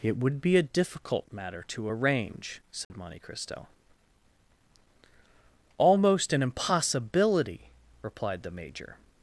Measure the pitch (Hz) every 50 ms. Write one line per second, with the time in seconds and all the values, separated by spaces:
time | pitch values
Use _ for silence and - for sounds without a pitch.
0 | - 110 110 117 123 131 143 139 - 180 180 180 170 - - 175 180 - - -
1 | _ - 123 101 - _ - 101 95 90 87 87 - - - - 107 107 107 113
2 | 127 139 139 127 104 90 90 - - - - - _ _ - - - _ - -
3 | 90 85 80 - - - - - - - - - - - _ _ _ _ _ _
4 | _ _ _ _ _ _ _ _ _ _ _ _ _ _ _ _ _ _ _ _
5 | - _ _ - _ _ _ _ _ _ _ _ _ _ _ - 143 175 196 196
6 | 196 202 196 185 - - 156 139 135 127 - - - - 190 165 143 - - 127
7 | 117 110 - 180 202 226 202 170 131 104 85 - - - - - _ - - _
8 | - 107 _ - 117 101 95 90 - 90 87 90 82 71 - - - - - -
9 | - _ _ _